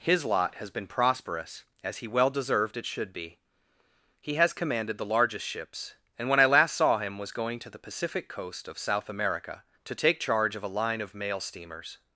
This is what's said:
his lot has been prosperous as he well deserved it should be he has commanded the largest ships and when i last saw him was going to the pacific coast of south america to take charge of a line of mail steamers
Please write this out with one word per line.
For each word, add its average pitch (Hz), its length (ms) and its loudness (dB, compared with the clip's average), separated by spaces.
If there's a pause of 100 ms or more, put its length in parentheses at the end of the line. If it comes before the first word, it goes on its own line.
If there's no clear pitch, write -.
his 165 220 2
lot 92 300 2
has 104 160 -10
been 101 160 -6
prosperous 123 760 0 (200)
as 95 140 -6
he 117 100 -10
well 123 240 4
deserved 123 440 0
it 117 120 -6
should 104 260 -6
be 85 240 -10 (840)
he 151 140 -6
has 170 180 4
commanded 113 460 -2
the 107 80 -4
largest 110 400 2
ships - 480 -10 (240)
and 120 100 -6
when 135 120 4
i 135 80 8
last 147 280 6
saw 135 220 6
him 101 220 -4
was 101 120 -6
going 117 280 -4
to 117 100 -12
the 104 80 -14
pacific - 500 -6
coast - 400 -10
of 82 120 -10
south 104 320 -2
america 95 500 -4 (240)
to - 80 -8
take 160 260 2
charge 110 360 2
of 101 80 -6
a 104 40 -6
line 110 340 -2
of 98 120 -8
mail 101 260 -4
steamers 85 600 -12 (160)